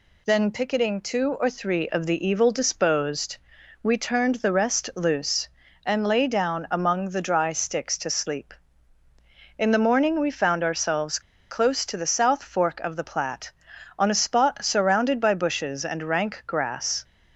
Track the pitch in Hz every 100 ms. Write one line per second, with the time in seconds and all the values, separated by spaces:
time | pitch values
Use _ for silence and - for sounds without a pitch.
0 | _ _ - 214 208 214 254 262 226 202
1 | - 247 269 - 254 247 196 175 160 170
2 | 165 165 190 196 233 233 254 - 170 151
3 | 143 147 - - _ - - - 214 240
4 | - 240 247 247 208 185 226 - - 185
5 | 170 147 143 - - _ _ _ - 214
6 | 208 220 269 220 175 165 160 175 175 180
7 | 190 185 175 170 160 160 - 156 - -
8 | 160 - - 143 - - _ _ _ _
9 | _ _ _ - - - 220 220 220 247
10 | 302 320 294 - 185 170 165 165 - 151
11 | 151 - _ _ _ - 233 269 - 190
12 | 165 - 233 277 - 190 175 - - 165
13 | 160 160 135 123 - _ - - - -
14 | 202 208 - 240 277 - - 214 190 196
15 | 254 262 220 190 170 - 147 139 156 160
16 | 156 165 208 - - 160 127 127 - -
17 | - _ _